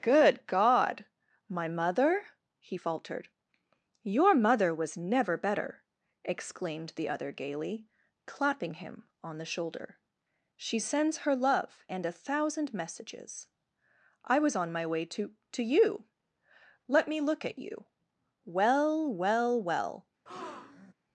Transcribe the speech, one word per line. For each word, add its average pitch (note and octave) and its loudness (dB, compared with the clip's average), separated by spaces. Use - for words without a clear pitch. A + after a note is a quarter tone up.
"Good B3+ 6
God! G#3 4
My E3+ -4
mother,?" F#3+ 2
he - -10
faltered. - -6
"Your D#4 4
mother G#3 4
was D#3 -4
never F#3 0
better," - -4
exclaimed E3 -8
the D#3+ -4
other C#3+ -6
gaily, D#3+ -6
clapping C4+ -4
him - -14
on D#3+ -10
the D#3 -8
shoulder; - -8
"she - -4
sends D4+ -2
her C#4 4
love, B3+ 0
and F#3 -4
a E3 -2
thousand D4+ -2
messages! - -10
I C4+ 2
was D4 2
on E3+ -2
my E3 -2
way D#3+ -2
to G#3 -6
to B3 -4
you. C4+ 4
Let C4 4
me D#4 -2
look D4+ 0
at - -6
you. - -10
Well, C#4 2
well, A3+ 0
well! C#3+ -4